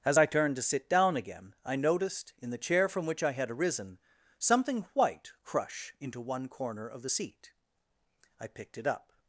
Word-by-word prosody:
As 140 - +4
I 155 -1 +9
turned 150 -2 +2
to 130 - -5
sit 135 +2 0
down 185 +1 +6
again, 95 +2 -9
I 130 - -2
noticed, 170 +7 0
in 120 -1 -9
the 120 - -5
chair 180 +8 +4
from 190 -2 -4
which 160 0 -3
I 150 -2 +2
had 130 -2 -3
arisen, 115 - -2 0.4
something 245 -1 +4
white - - +1
crush - - -4
into 125 -4 -9
one 130 +1 -5
corner 115 -4 -7
of 125 0 -13
the 130 - -3
seat. - - -3 0.9
I - - -9
picked - - -15
it - - -8
up. - - -2
140 Hz, 195 wpm, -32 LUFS, 125-175 Hz, 0.9 s, I